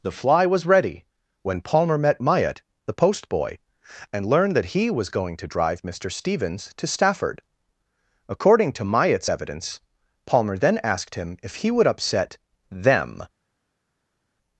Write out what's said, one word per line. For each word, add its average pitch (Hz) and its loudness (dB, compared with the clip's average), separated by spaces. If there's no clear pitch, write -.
The 92 -6
fly 165 4
was 180 0
ready, 165 2
when 92 -4
Palmer 156 2
met 147 2
Myatt, 127 0
the - -6
postboy, 82 0
and 101 -4
learned 165 2
that 95 0
he 220 0
was 120 -2
going 90 -4
to 80 -12
drive 85 -2
Mister 92 -8
Stevens 104 -6
to 160 -6
Stafford. - -2
According 190 4
to 101 -4
Myatt's 117 2
evidence, 78 -6
Palmer 107 0
then 175 2
asked 98 -4
him 87 -8
if - -10
he 220 0
would 233 2
upset - -2
"them." 90 0